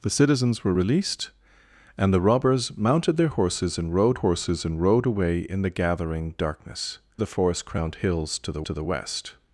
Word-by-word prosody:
The - - -2
citizens 125 -2 +3
were 95 - +2
released, 120 - +1 0.7
and 95 0 +3
the 90 - +4
robbers 125 +4 +3
mounted 160 +10 +2
their 165 -1 +5
horses 90 - -1
and 85 0 -4
rode 115 +7 +4
horses 85 -6 -1
and 80 0 -3
rode 110 +8 +4
away 90 -8 +1
in 95 +3 -5
the 95 - 0
gathering 80 -2 -2
darkness, 75 -1 -5 0.2
the - - -3
forest 90 -2 0
crowned 80 -1 -5
hills 80 -4 -2
to - - -7
the 75 +1 -7
to 75 - -6
the 75 0 -7
west. 90 +3 -5
90 Hz, 180 wpm, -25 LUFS, 85-120 Hz, 0.7 s, their